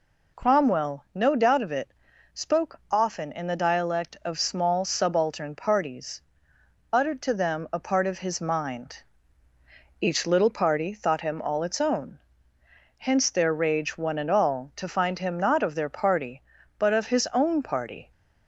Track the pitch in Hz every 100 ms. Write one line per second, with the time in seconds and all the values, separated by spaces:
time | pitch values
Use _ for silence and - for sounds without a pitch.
0 | _ _ _ - 240 285 277 170 147 143
1 | _ 185 240 285 226 277 190 143 117 _
2 | _ _ _ - - 311 320 - _ 208
3 | 226 - 147 - 175 175 175 175 175 170
4 | 175 - 175 160 - 180 175 175 190 -
5 | 180 170 160 - 147 147 - 208 156 127
6 | - - _ _ _ _ _ _ _ 233
7 | 285 269 - 208 175 156 160 175 - 190
8 | 190 180 185 170 165 165 143 123 127 -
9 | _ _ _ _ _ _ _ - _ _
10 | 175 156 170 180 220 - 170 151 165 208
11 | 170 156 160 156 - 151 175 - 302 190
12 | 131 - _ _ _ _ _ - _ _
13 | - 269 - 185 165 156 165 156 151 -
14 | 160 151 147 208 160 131 135 - 185 196
15 | 180 180 185 175 196 311 196 151 151 -
16 | 196 180 127 131 _ _ _ _ 208 214
17 | 214 247 - 247 311 320 - 131 117 104
18 | - _ _ _